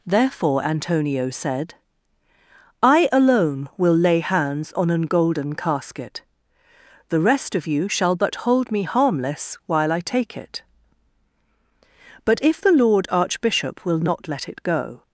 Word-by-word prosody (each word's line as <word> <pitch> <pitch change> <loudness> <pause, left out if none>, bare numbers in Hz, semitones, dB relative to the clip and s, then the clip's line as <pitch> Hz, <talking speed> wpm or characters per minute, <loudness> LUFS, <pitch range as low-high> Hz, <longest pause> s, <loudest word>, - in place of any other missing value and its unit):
Therefore 185 - +1
Antonio 150 -4 -2
said, 135 +3 -4 1.1
"I 290 +7 +6
alone 200 - +3
will 175 -3 +3
lay 170 0 +4
hands 155 -4 -2
on 175 -1 0
an 170 -1 0
golden 165 -4 0
casket; 155 -4 -5 0.9
the 165 - +1
rest 255 - +2
of 170 -5 -3
you 155 +4 -1
shall 180 -3 +1
but 200 +3 -1
hold 245 0 0
me 205 -2 -1
harmless 160 - -1
while 155 -1 +1
I 165 - 0
take 245 +6 -3
it." - - -11 1.6
"But 225 +1 +2
if 310 +3 +2
the 390 -1 +4
Lord 220 - +4
Archbishop 180 +5 -1
will 170 -3 -1
not 170 +1 -3
let 145 -3 -6
it - - -14
go?" - - -3
170 Hz, 140 wpm, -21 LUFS, 155-220 Hz, 1.6 s, I